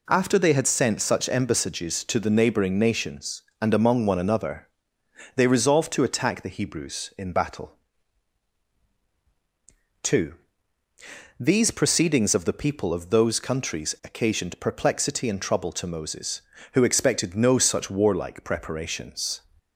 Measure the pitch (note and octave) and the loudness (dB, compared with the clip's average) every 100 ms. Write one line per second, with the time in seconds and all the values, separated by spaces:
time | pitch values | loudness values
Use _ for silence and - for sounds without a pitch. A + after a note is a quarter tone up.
0 | - F3+ F#3 G3+ F3 C#3 A#2+ - B2+ G#2 | 2 0 4 4 4 4 2 2 2 2
1 | - A2+ - B2+ B2+ A2+ F#2+ - E2+ - | 0 0 0 -2 0 0 0 -6 -6 -6
2 | - A#2+ G#2+ G#2+ A#2 A2 F#2+ F#2+ A#2 G#2+ | -2 -2 2 4 4 2 0 2 2 0
3 | - D2 - - _ _ A2 G#2+ A#2 B2 | -6 -10 -12 -12 _ _ 2 4 4 4
4 | G#2+ F2+ F#2 A2 D2+ D2 _ _ _ _ | 2 0 0 0 -2 -8 _ _ _ _
5 | _ - - - B2+ B2+ B2+ D3+ D#3 - | _ -20 -8 2 4 4 4 2 2 0
6 | B2 - B2 G2+ G2 - G2 D#2+ C#2 - | 0 0 -2 -2 -10 -8 -8 -8 -10 -10
7 | - - F#2+ E2+ E2+ - - _ _ _ | -12 -10 -4 -2 -2 -6 -16 _ _ _
8 | _ _ _ _ _ _ _ _ _ _ | _ _ _ _ _ _ _ _ _ _
9 | _ _ _ _ _ _ _ _ _ _ | _ _ _ _ _ _ _ _ _ _
10 | - C3 D#2 - _ _ _ _ _ _ | 0 0 0 -8 _ _ _ _ _ _
11 | - - - _ B2+ G#3 A3+ - D3 - | -20 -20 -20 _ 2 2 2 0 0 2
12 | E3 D3 G2+ G2 E2+ - D3 - F#2+ E2+ | 2 2 2 2 0 -2 -4 -2 -4 -4
13 | E2+ A2+ A2+ G#2+ - C3 - D#2 D2+ - | 0 2 2 0 -4 -4 -4 -6 -8 -10
14 | - - A#2 G#2+ F2+ - A2 - D3 - | -14 -2 -2 -2 -6 -6 -6 0 -2 0
15 | - - A#2+ G2 - G#2 F2 - F2+ E2 | -4 -4 -4 -4 -2 -2 -2 -6 -8 -8
16 | D#2 - - - _ - - C3+ A#2+ - | -8 -10 -10 -10 _ -20 -2 2 4 4
17 | C3+ G#2+ F#2+ G2 B2 C3 - - - G2 | 2 0 -4 2 2 4 2 0 -4 2
18 | G#2 F2+ C2 - - E2 - D#2+ E2 - | 2 2 -4 -12 -6 -6 -4 -8 -6 -8
19 | C2 - - - _ _ _ | -10 -8 -6 -8 _ _ _